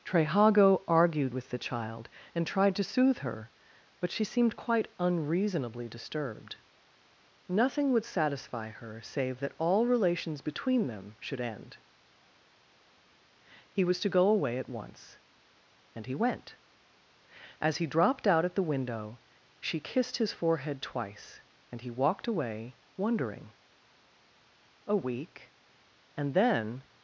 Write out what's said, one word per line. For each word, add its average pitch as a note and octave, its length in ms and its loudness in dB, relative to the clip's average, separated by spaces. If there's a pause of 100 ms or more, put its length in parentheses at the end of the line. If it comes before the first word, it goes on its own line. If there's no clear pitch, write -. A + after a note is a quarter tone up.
Trejago G3 840 6
argued D#3+ 460 4
with B2+ 160 -6
the B2+ 80 -4
child, A2+ 520 -6 (240)
and E3+ 140 0
tried G3 280 4
to G3+ 80 0
soothe B3+ 360 2
her, A2+ 320 -6 (480)
but F3+ 120 -2
she - 120 -2
seemed A#3 320 2
quite A3+ 320 0 (120)
unreasonably E3 880 0
disturbed. A#2 680 -8 (920)
Nothing C4 460 2
would A3+ 120 2
satisfy C#3 640 -4
her A2 320 -12
save B2+ 380 -4
that C#3 180 -4
all F#3+ 300 2
relations F3 540 0
between A3 460 0
them G#2+ 320 -10
should B2 220 -8
end. A#2+ 360 -8 (1900)
He F#3+ 120 2
was F3+ 180 2
to G3 80 0
go F3+ 180 4
away D3 300 2
at C3 120 -6
once. - 500 -12 (760)
And G#2+ 100 -8
he C3 100 -4
went. G#3+ 400 -4 (1040)
As D#3 160 0
he E3+ 80 0
dropped F#3 420 2
out E3 180 4
at F3+ 100 -4
the F#3+ 80 2
window, B2 560 -4 (400)
she - 200 -6
kissed - 380 -2
his G#3+ 160 0
forehead D3 480 -2
twice, - 600 -8 (300)
and A#2 100 -10
he B2+ 80 -8
walked C3+ 380 0
away A#2+ 480 -4 (220)
wondering. D#3+ 540 -2 (1300)
A G#3 100 0
week, B2+ 560 -4 (680)
and C#3+ 160 -2
then C3+ 500 2 (200)